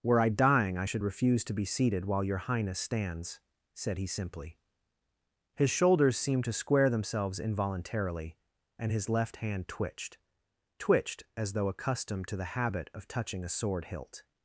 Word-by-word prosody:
"Were 120 0 +5
I 115 0 +5
dying 110 -5 +5
I 95 - -1
should 110 0 -2
refuse 115 +4 +2
to 110 - -4
be 105 0 -1
seated 100 -3 +1
while 100 0 0
your 95 0 -1
highness 105 -3 -2
stands," 90 -8 -3 0.3
said - - -4
he 95 - -3
simply. 90 -3 -6 1.0
His 140 -2 +4
shoulders 150 -9 +6
seemed 130 -1 +1
to 115 - -2
square 135 +3 +4
themselves 105 -4 -2
involuntarily 95 -5 -3 0.4
and 110 -1 -3
his 110 -2 -1
left 115 0 0
hand 100 -5 -5
twitched - - -6 0.6
twitched - - +2
as 105 -3 -3
though 100 -3 0
accustomed 100 -4 -3
to 105 - -4
the 95 -1 -6
habit 120 -2 -2
of 105 -3 -13
touching 110 -6 -4
a 90 - -7
sword 95 -1 -1
hilt. - - -11
105 Hz, 165 wpm, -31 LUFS, 95-120 Hz, 1.0 s, shoulders